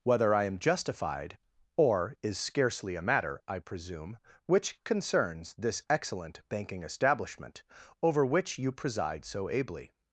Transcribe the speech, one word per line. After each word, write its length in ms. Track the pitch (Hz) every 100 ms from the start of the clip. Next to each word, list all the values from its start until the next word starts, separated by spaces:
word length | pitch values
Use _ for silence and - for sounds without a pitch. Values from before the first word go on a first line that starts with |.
Whether 300 | 123 120 110
I 120 | 104
am 120 | 101 95
justified 760 | 151 180 - - 82 69 73 - _ _ _ -
or 380 | 143 98 92 -
is 140 | 107 95
scarcely 580 | - - 127 - 101
a 60 | 87
matter, 400 | 92 135 80 69 -
I 120 | 95
presume, 580 | - 95 85 82 80 113 _ -
which 380 | - 190 - -
concerns 720 | - 214 - 180 98 82 82 -
this 260 | 113 98 -
excellent 520 | 151 - 98 82 - _
banking 340 | 107 104 92
establishment 800 | 80 - 131 135 92 - 60 - _ - - _
over 220 | 165 147
which 340 | 131 160 185 -
you 140 | 131
preside 520 | 131 143 104 78 80
so 240 | - 104 95
ably. 400 | 127 123 80 67 _ _